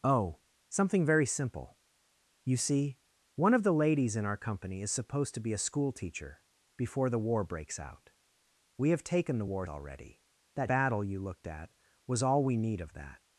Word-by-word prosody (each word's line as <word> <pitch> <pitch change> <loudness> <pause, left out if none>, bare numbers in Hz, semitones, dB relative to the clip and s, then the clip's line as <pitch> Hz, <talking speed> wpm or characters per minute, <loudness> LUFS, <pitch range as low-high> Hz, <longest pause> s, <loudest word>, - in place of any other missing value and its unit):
"Oh, 115 - +2 0.3
something 195 -3 +3
very 155 -1 +6
simple. 120 - -4 0.7
You 130 0 +1
see, 140 +1 +1 0.4
one 190 - +6
of 255 -4 +5
the 200 -3 +5
ladies 150 -7 +3
in 110 -2 -1
our 100 0 -2
company 95 -3 -7
is 105 0 -2
supposed 135 +3 -2
to - - -5
be 115 -1 -3
a - - -3
school 140 +6 0
teacher 90 -9 -10 0.3
before 130 +1 -1
the 120 -2 0
war 110 -1 +1
breaks 80 -4 -7
out. - - -15 0.7
We 135 +5 +3
have 170 -3 +2
taken 175 -7 0
the 105 - -3
war 95 -2 -4
already 70 -3 -13 0.3
that - - -1
battle 130 -5 +2
you 100 -1 -5
looked 95 -3 -9
at 80 0 -11 0.4
was 125 -1 0
all 135 +2 +4
we 130 -3 +1
need 110 -2 -1
of 85 -3 -11
that. 70 -1 -15
120 Hz, 190 wpm, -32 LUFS, 95-140 Hz, 0.7 s, very